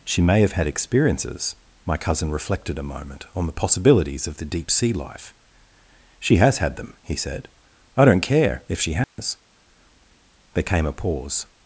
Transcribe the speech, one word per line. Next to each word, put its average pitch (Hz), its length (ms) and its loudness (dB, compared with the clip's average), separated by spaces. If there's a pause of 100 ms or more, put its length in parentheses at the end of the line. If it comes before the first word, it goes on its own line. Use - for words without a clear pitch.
"She - 180 0
may 92 200 6
have 101 120 4
had 85 140 0
experiences?" - 880 -2 (300)
My 80 120 -2
cousin 78 340 -2
reflected 78 480 -6
a 71 140 -8
moment 69 320 -14 (100)
on 87 120 -2
the 78 60 -6
possibilities 90 720 2
of 76 100 -10
the 80 80 -8
deep 82 260 -6
sea 117 220 0
life. - 420 -10 (840)
"She - 180 4
has 120 200 6
had 69 180 -2
them," - 280 -16
he - 140 -6
said. - 320 -8 (480)
"I 135 80 6
don't 92 200 6
care, 135 460 0
if 92 100 -4
she 80 140 -4
has." - 440 -6 (1160)
There 87 100 0
came 82 240 0
a 71 60 -2
pause. 71 540 -6 (180)